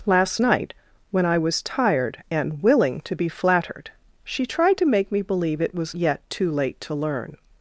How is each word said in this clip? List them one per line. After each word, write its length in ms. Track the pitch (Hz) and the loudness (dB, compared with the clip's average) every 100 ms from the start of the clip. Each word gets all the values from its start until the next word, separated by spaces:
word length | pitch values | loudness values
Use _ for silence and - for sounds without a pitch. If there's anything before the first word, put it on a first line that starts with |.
| 214 | 4
Last 340 | 185 190 - | 2 2 0
night, 360 | 247 147 - - _ _ _ | 0 0 -2 -14 _ _ _
when 140 | 190 | 0
I 140 | 175 170 | 2 2
was 220 | 160 160 | 0 -2
tired 640 | - - 240 143 123 - - | -6 0 2 2 0 -6 -4
and 320 | 160 143 151 | -2 -2 0
willing 380 | 202 277 143 131 | 2 4 2 -2
to 160 | - 170 | -8 -4
be 100 | 170 | -4
flattered, 640 | - 185 180 - - - _ _ _ | 0 2 2 0 -12 -16 _ _ _
she 240 | - - 254 | -10 -6 -4
tried 300 | - 349 381 | 2 2 4
to 80 | |
make 260 | 339 208 196 | 4 2 2
me 120 | 202 | -2
believe 380 | 196 185 165 151 | -2 -2 0 0
it 140 | 160 | -2
was 180 | 180 160 175 | -2 -6 -2
yet 260 | 170 139 _ | -2 -2 _
too 220 | - 180 | -4 -2
late 260 | 147 135 - | 0 -2 -4
to 120 | - | -8
learn." 440 | 147 151 135 113 135 _ _ | -4 -2 -4 -8 -16 _ _